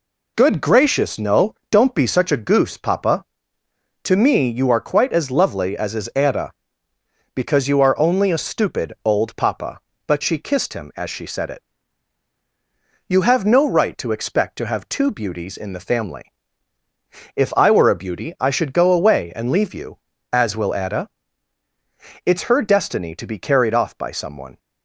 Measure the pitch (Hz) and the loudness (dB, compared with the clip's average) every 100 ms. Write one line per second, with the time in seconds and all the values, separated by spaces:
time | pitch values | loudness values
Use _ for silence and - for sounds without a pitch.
0 | _ _ _ - 277 170 143 226 285 - | _ _ _ 2 2 2 4 4 4 0
1 | 98 - 104 107 208 _ _ 202 262 - | -2 -2 2 2 2 _ _ 4 4 2
2 | 120 180 180 135 104 220 120 - - 87 | 2 2 0 -2 2 2 2 -4 -4 0
3 | 107 180 _ _ _ _ _ _ _ _ | 0 0 _ _ _ _ _ _ _ _
4 | - 185 254 233 127 117 135 113 - 190 | -2 2 4 2 0 0 2 0 2 0
5 | 254 170 135 135 190 101 92 98 104 110 | 2 0 0 0 0 0 -4 -2 -4 -4
6 | 104 135 139 101 73 _ _ _ _ _ | -4 0 0 -2 -6 _ _ _ _ _
7 | _ _ _ - 120 143 131 143 135 131 | _ _ _ -8 0 0 2 2 2 2
8 | 160 185 202 165 - - 202 - 80 - | 0 2 0 -2 -6 -4 -2 -2 -6 -4
9 | 110 104 110 - 110 - - - _ _ | 0 0 -2 -2 -2 -2 -10 -10 _ _
10 | - 147 - 160 - 277 - - 73 - | -4 -2 -2 -6 -2 -2 -2 -10 -12 -10
11 | 87 - 80 - 80 - _ _ _ _ | -8 -8 -10 -8 -8 -8 _ _ _ _
12 | _ _ _ _ _ _ _ _ _ _ | _ _ _ _ _ _ _ _ _ _
13 | _ 190 185 254 202 247 294 165 104 - | _ 2 4 2 4 4 4 2 0 -2
14 | 117 107 - 151 101 - 110 110 - - | -6 -4 -2 -2 -2 -4 -4 -4 -6 -2
15 | 277 202 101 87 87 - 104 90 - 120 | -2 -2 -6 -6 -10 -10 -8 -10 -2 -2
16 | 104 67 - _ _ _ _ _ _ _ | -2 -10 -16 _ _ _ _ _ _ _
17 | _ - - - 131 - 165 220 123 92 | _ -20 -10 -2 0 4 4 6 4 2
18 | 92 87 127 - 131 131 147 170 180 180 | -4 -6 -8 -4 -4 -2 -2 2 2 4
19 | 196 147 87 - 120 170 214 87 69 - | 4 2 -2 -6 -2 0 -2 -6 -12 -14
20 | _ _ _ 123 117 104 101 98 95 110 | _ _ _ 0 0 -2 -2 -2 -4 -4
21 | 208 _ _ _ _ _ _ _ _ _ | -6 _ _ _ _ _ _ _ _ _
22 | - - - 175 - 262 220 202 - 110 | -20 -6 -2 -2 0 0 2 0 0 -6
23 | 87 80 104 107 - 135 117 117 104 _ | -6 -10 -10 -8 0 2 2 0 -2 _
24 | 60 - 73 71 67 60 _ _ | -8 -8 -10 -12 -16 -18 _ _